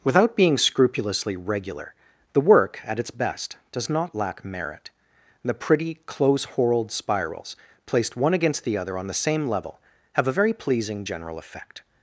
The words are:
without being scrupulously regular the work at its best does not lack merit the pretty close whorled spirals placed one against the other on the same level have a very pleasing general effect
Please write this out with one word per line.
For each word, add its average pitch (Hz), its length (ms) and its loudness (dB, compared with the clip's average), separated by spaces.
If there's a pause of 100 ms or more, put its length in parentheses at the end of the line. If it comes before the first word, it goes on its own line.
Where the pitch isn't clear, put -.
without 185 320 4
being 170 220 4
scrupulously 110 760 0
regular 90 580 -6 (400)
the 143 80 4
work 143 420 6
at 110 140 -4
its - 140 -6
best - 460 -6 (140)
does 120 160 -6
not 160 280 -4
lack 101 280 -4
merit 87 460 -10 (560)
the 123 80 0
pretty 160 540 0
close 139 380 2 (100)
whorled 120 360 0
spirals 85 640 -4 (300)
placed 120 320 0
one 143 160 2
against 165 300 0
the 107 140 -2
other 92 200 -4
on 92 80 -6
the 95 80 -8
same 156 340 -2
level 90 320 -4 (340)
have 127 140 2
a 131 100 -2
very 220 160 2
pleasing 107 520 -2
general 82 340 -8
effect - 460 -16 (200)